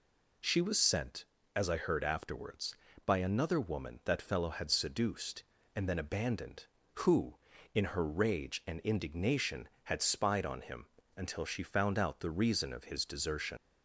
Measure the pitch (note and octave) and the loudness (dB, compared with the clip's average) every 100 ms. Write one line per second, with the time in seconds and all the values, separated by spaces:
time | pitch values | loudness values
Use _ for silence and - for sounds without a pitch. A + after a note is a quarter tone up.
0 | _ _ _ _ - E3+ F3+ A3 - D#2+ | _ _ _ _ 0 2 2 4 4 4
1 | C2+ - - _ _ G2+ F#2+ E2 - D#2 | -2 -10 -16 _ _ -2 0 0 0 0
2 | D2 D#2 - B1+ - - - - - - | 0 -2 -4 -8 -8 -8 -10 -10 -20 -4
3 | - F#2+ F#2 G#2 D#3+ E3+ F2+ C#2+ B1+ A#1 | 2 4 4 2 2 0 0 -4 -4 -6
4 | - E2+ - F#2 E2+ - E2+ - D2+ C#2 | 0 0 2 0 0 -4 -2 0 0 0
5 | A#2 - - - - _ _ - F#2 E2+ | -2 -2 -8 -10 -16 _ _ -4 0 -2
6 | D2 G2+ A#2+ - - - - _ _ - | -2 -2 0 -2 -4 -12 -20 _ _ 0
7 | - D3 C2 - _ - - A2 G2 F#2 | 4 4 2 -10 _ -20 -2 0 2 0
8 | D#2 D#2 A2 F2 C2+ - - E2+ - G#2+ | 0 2 2 2 -4 -8 -6 -4 0 0
9 | E2 E2 G2+ C#3+ - B1+ - _ - D#2 | 0 -2 0 2 -2 -4 -12 _ -4 0
10 | - - G#2 G2+ D#2+ C2 - B1 - - | 0 2 2 2 0 -6 -8 -12 -12 -20
11 | _ - F#2+ - D#2+ - F2+ G2+ G2+ G2 | _ -8 -6 -4 -4 -4 0 2 4 2
12 | F2 - E2+ D#2+ A#2 G#2 C#2 B1 - - | 0 0 -4 2 2 2 -2 -6 -8 -6
13 | - C#2 D#2+ D2+ - - _ _ | -4 -2 -2 -2 -4 -8 _ _